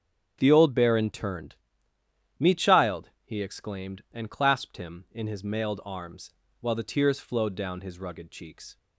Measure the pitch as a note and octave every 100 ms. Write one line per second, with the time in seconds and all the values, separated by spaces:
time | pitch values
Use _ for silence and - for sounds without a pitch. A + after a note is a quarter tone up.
0 | _ _ _ _ C3 D3+ D#3+ A#2+ A#2+ A2+
1 | A2 - G#2 F2 D2+ - _ _ _ _
2 | _ _ _ _ D#3 F#3 - F3+ A#2 F2
3 | - _ _ G#2+ G2 - - G2 F#2+ F#2+
4 | _ A#2 A2+ - C#3 C3+ - - F2 E2+
5 | - A2+ G#2+ G#2 G2+ A2 G#2+ G2+ G2+ F#2
6 | F2 - - _ _ _ A#2+ A2+ A2 C#3+
7 | C#3+ C3+ - A#2+ A2 F#2+ F#2+ F#2 F#2 F2
8 | F#2 F2 E2+ - D#2+ - - - _